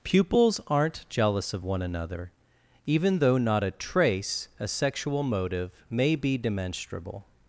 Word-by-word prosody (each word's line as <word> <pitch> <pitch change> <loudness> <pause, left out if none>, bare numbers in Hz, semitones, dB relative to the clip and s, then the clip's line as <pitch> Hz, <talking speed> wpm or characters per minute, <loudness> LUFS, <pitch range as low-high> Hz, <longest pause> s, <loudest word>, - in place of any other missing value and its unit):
Pupils 220 +4 +4
aren't 150 +2 0
jealous 105 -5 0
of 95 -3 -6
one 95 0 -3
another 90 0 -7 0.6
even 185 +4 +3
though 130 -2 +5
not 110 -4 +2
a 95 - 0
trace 95 +1 0
a - - -5
sexual 140 +1 -1
motive 90 -7 -2 0.2
may 135 +7 +3
be 135 -2 0
demonstrable. 100 -8 -6
115 Hz, 135 wpm, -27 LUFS, 95-145 Hz, 0.6 s, though